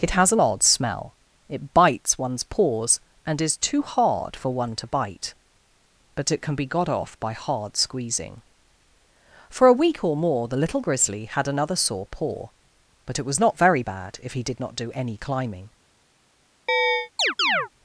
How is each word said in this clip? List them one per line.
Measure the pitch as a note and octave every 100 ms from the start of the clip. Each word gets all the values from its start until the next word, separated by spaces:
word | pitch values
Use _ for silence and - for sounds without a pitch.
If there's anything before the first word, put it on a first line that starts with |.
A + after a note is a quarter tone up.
It | F3
has | F#3 F#3
an | A3+
odd | C3 G2
smell. | - - B2 G2 - _ _ _ _
It | D3 D3
bites | E3 F3 A#2+ - -
one's | B2+ B2+
paws | - - F3 A2 A#2 - _ _ -
and | D3+
is | D#3 -
too | - C#4+
hard | D4 - A3+ G2 - -
for | C3
one | B2+ A#2+ A2+
to | A#2+
bite. | C#3+ G#2+ E2+ - - _ _ _ _ _ _ _
But | - C#3+
it | D#3
can | -
be | C#3
got | C3+ E3+ E3
off | G#2+ - -
by | A2+
hard | A2+ - B2+ G#2
squeezing." | - - C3 A#2 - - - _ _ _ _ _ _ _ _ _ - -
For | - B3+
a | B3
week | E4+ D4
or | F#3
more | D3 E3+ B2+ A#2
the | B2+
little | D#3+ C#4
Grizzly | B3 C3 - G#2
had | A2 - C#3
another | C#3+ D3+
sore | F3+ - G2+
paw, | G2+ - D3+ G2 G2 _ _ _ _ _
but | - B2+
it |
was | C3 C#3+
not | A3+ -
very | F3+ D#3
bad | A#2 F#2+ F#2 -
if | B2
he | B2+
did | A#2+ A#2+
not | B2+
do | A#2 A#2
any | B2+ B2 G#2
climbing. | - C3 B2+ F#2 G2 _ _ _ _ _ _ _ _ _ - - - G#4 D5 - - C6 - E5 A#4 _